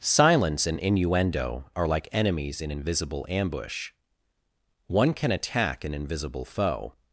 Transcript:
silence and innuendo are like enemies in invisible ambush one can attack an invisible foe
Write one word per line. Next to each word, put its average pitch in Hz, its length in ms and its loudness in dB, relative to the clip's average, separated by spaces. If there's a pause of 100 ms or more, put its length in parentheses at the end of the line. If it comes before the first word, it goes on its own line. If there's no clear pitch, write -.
silence 131 600 4
and 82 140 -2
innuendo 87 840 2 (100)
are 87 120 0
like 78 240 0
enemies 85 480 0
in 76 120 -4
invisible 73 600 -4
ambush 87 640 -4 (960)
one 110 260 4
can - 200 0
attack 95 500 -2
an 73 100 -4
invisible 71 520 -6
foe 64 480 -4 (200)